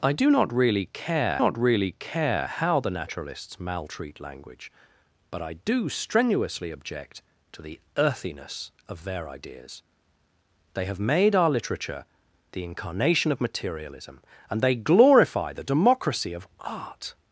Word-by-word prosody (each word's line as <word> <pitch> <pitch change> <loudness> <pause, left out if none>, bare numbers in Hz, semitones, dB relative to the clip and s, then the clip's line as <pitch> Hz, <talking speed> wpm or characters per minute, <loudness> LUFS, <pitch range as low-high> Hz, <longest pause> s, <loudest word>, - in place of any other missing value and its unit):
I 135 +1 +3
do 275 - +4
not 275 - +4
really 120 -6 +2
care - - -1
not - - +2
really 115 -6 +2
care - - -1
how - - 0
the - - -3
naturalists - - -8
maltreat 90 -4 -8
language, 70 -3 -15 0.6
but 85 - -8
I 80 0 -8
do 220 - -2
strenuously 220 - 0
object 70 -3 -11 0.3
to - - -15
the 80 +1 -13 0.2
earthiness - - -3 0.2
of 85 - -12
their 90 -5 -6
ideas. 70 -2 -14 0.9
They 95 - -3
have 100 0 -6
made 175 - +3
our 175 -4 +5
literature 120 -6 -4 0.5
the 90 - -7
incarnation 120 - 0
of 135 - -4
materialism 80 -10 -7 0.3
and 110 - -2
they 130 0 +3
glorify 230 - +6
the - - -10
democracy 150 - +2
of 85 +2 -11
art! - - -10
105 Hz, 140 wpm, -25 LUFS, -, 0.9 s, glorify